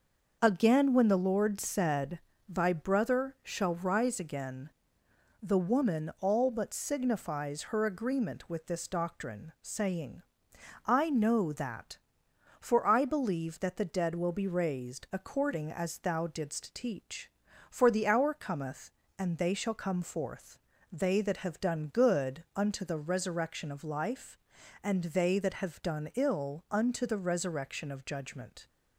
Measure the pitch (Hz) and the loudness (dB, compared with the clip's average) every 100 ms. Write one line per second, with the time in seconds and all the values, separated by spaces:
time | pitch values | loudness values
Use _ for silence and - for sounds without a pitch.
0 | _ _ _ _ 226 180 220 262 277 254 | _ _ _ _ 4 6 6 8 6 6
1 | 226 190 185 196 214 202 - - 170 143 | 6 4 4 2 2 0 -4 0 2 0
2 | 139 165 _ _ - 180 180 165 - 196 | -2 -8 _ _ -8 0 2 0 2 2
3 | 226 254 269 - - - 185 170 185 202 | 4 0 -2 -10 -12 -2 0 0 0 2
4 | 247 240 160 143 131 131 139 _ _ _ | 0 -2 -6 -6 -6 -10 -14 _ _ _
5 | _ _ _ _ 175 196 175 254 254 160 | _ _ _ _ 0 2 4 2 2 0
6 | 156 - 190 220 262 226 202 - - 285 | -4 -2 2 4 2 0 -4 -6 -4 0
7 | 247 214 - 147 147 147 - 214 214 180 | 0 0 -2 -4 -4 -6 -2 0 0 -2
8 | 233 277 190 123 - 165 - 170 - 175 | -2 0 -2 -4 -6 -8 -4 -6 -4 -4
9 | 170 _ 131 104 160 - - - 196 175 | -4 _ -10 -10 -14 -16 -12 -2 -2 -2
10 | 143 - - _ _ - - - - 254 | -6 -12 -20 _ _ -20 -20 -10 0 2
11 | 330 269 214 233 170 147 135 117 - - | 4 2 4 4 0 -2 -6 -6 -14 -20
12 | _ _ _ _ _ - - 233 196 226 | _ _ _ _ _ -20 2 2 6 4
13 | 269 294 240 170 165 - 185 - 190 185 | 4 2 2 0 -2 -4 -4 -2 -2 2
14 | 170 170 175 175 196 175 170 131 123 127 | 0 2 -2 0 0 2 2 0 -6 -10
15 | - 190 - 269 285 160 151 - 165 - | -8 -8 -4 0 0 0 -6 -4 -6 -2
16 | 185 160 170 156 151 - - - 247 185 | -2 -2 -2 -4 -6 -8 -12 -8 -8 -8
17 | _ - - _ _ - - - 247 220 | _ -14 -14 _ _ -20 -20 4 6 6
18 | 208 226 294 302 - 156 131 - - _ | 4 4 2 0 -4 -4 -4 -8 -18 _
19 | _ - 185 170 175 196 - - 196 180 | _ -4 -2 0 0 0 -2 -4 -2 -4
20 | 170 165 123 117 - - _ _ _ 151 | -4 -4 -6 -8 -18 -20 _ _ _ -4
21 | 185 196 202 185 185 - 185 165 151 226 | 0 0 0 -2 -6 -2 -2 -2 -2 4
22 | 254 165 131 139 - - 208 - 180 156 | 4 4 0 -6 -10 -2 -2 -2 -4 -4
23 | 147 185 180 170 165 - 151 143 151 147 | -2 -2 -2 -4 -4 -6 -8 -8 -6 -4
24 | 175 262 - - _ - - - 202 190 | -4 -4 -12 -20 _ -20 -20 -8 -2 0
25 | 170 180 175 196 190 - 185 - 175 151 | 0 2 2 2 0 -2 -6 -4 -4 -4
26 | 151 - 285 175 139 151 _ 208 240 240 | -4 0 0 0 -2 -8 _ 0 2 0
27 | 247 208 180 175 185 156 135 - 147 135 | -2 0 0 0 0 -4 -6 -8 -8 -8
28 | - 139 131 143 113 - - _ _ | -8 -8 -8 -12 -14 -16 -20 _ _